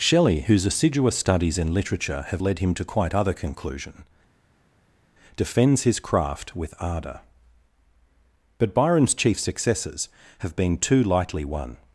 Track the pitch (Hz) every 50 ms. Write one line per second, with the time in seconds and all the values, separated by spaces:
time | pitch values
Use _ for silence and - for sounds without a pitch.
0 | - - 160 170 175 123 85 73 71 - 107 98 90 98 - - - 160 135 143
1 | 131 127 - - - - 92 87 87 82 80 90 82 80 85 101 92 - 95 90
2 | - - 71 69 - - 101 85 95 98 98 - 98 92 87 - 92 - - 110
3 | 92 85 - 101 101 95 85 - - 82 - - - 80 67 71 - 78 71 -
4 | - _ _ _ _ _ _ _ _ _ _ _ _ _ _ _ _ _ _ _
5 | _ _ _ _ _ - - - 98 - - 117 120 139 139 127 - 120 107 -
6 | - - - 92 78 71 71 - - - - 90 80 76 - - 87 87 85 82
7 | - - - - - _ _ _ _ _ _ _ _ _ _ _ _ _ _ _
8 | _ _ _ _ _ _ _ _ _ _ _ _ 117 104 - 120 139 165 175 160
9 | 135 - - - - 117 98 - - - - - - 120 110 - - - 78 78
10 | - - _ _ - - _ _ - 90 78 - 92 90 87 82 - - 135 131
11 | 120 98 90 90 90 - - 80 73 71 76 76 67 62 62 - _ _